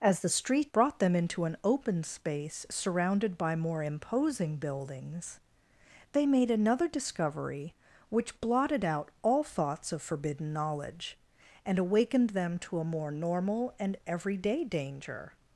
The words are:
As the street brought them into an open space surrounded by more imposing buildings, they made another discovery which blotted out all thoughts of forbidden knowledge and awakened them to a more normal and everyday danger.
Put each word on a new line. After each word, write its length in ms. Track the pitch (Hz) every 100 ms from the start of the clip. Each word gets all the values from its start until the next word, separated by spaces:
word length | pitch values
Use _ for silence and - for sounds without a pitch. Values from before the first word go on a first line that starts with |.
As 200 | 220 180
the 80 | 175
street 440 | - - 269 294
brought 260 | 214 269 -
them 180 | 185 175
into 280 | 170 -
an 120 | 165 165
open 380 | 196 277 247 175
space 640 | 160 - 165 147 151 - -
surrounded 680 | - 196 175 180 202 214 175
by 180 | 165 165
more 260 | 165 160
imposing 720 | 151 151 - 240 311 254 160 151
buildings, 840 | 147 139 135 131 139 165 - - _ _ _ _ - - -
they 140 | 285 285
made 240 | 262 240
another 360 | 220 214 254 339
discovery 880 | 294 - - 156 151 139 139 151 _ _ - _
which 280 | 220 233 -
blotted 440 | 226 247 294 285
out 260 | 185 151 - _
all 200 | 220 269
thoughts 480 | 302 - 147 156 -
of 120 | 160
forbidden 500 | - 151 151 143 151
knowledge 640 | 151 156 147 143 170 - - _ _ - -
and 140 | - 185
awakened 520 | 180 214 233 262 240
them 280 | 190 175 175
to 200 | - 175
a 60 |
more 260 | 160 160 151
normal 600 | 147 170 175 190 220 247 -
and 180 | 196 196 -
everyday 580 | 170 196 196 196 277
danger. 680 | 269 160 139 139 - 113 - _ _